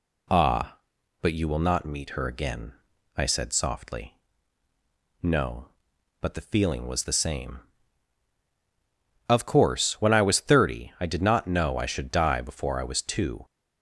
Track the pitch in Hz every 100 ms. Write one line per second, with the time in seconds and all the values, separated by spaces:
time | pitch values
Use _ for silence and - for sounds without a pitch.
0 | _ _ _ 90 71 60 57 - _ _
1 | _ _ 87 80 80 76 87 90 78 71
2 | 69 - 64 62 143 113 110 - _ _
3 | _ - - - 58 - - - - 58
4 | - _ _ _ _ _ _ _ _ _
5 | _ _ 87 80 64 62 - _ _ _
6 | _ _ 90 - - 107 98 64 62 64
7 | - - 85 71 62 - _ _ _ _
8 | _ _ _ _ _ _ _ _ _ _
9 | _ _ - 120 - 147 85 64 - -
10 | 107 110 98 92 - 143 85 58 58 -
11 | 87 78 98 117 90 87 80 62 62 -
12 | 65 87 80 62 62 - 69 65 64 65
13 | - - 80 57 - _ _ _